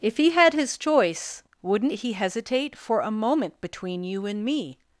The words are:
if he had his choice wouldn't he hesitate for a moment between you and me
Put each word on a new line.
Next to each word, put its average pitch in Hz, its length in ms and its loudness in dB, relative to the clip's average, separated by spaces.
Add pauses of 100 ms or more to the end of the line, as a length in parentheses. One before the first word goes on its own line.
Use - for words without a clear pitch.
if 220 160 -2
he 311 140 6
had 330 220 6
his 294 240 -2
choice 233 640 0 (180)
wouldn't 208 380 0
he 240 140 -4
hesitate 226 640 -4
for 220 260 -2
a 208 100 -4
moment 220 500 -2
between 180 420 -8
you 190 220 -6
and 208 180 -4
me 240 360 -4 (200)